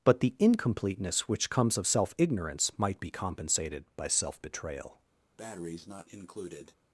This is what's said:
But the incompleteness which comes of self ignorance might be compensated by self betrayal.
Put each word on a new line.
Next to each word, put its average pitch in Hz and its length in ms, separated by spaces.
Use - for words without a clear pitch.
But 127 160
the 127 200
incompleteness 104 880
which 107 200
comes 120 280
of 98 100
self - 340
ignorance 92 580
might 98 240
be 82 100
compensated 78 720
by 76 120
self - 340
betrayal. 76 580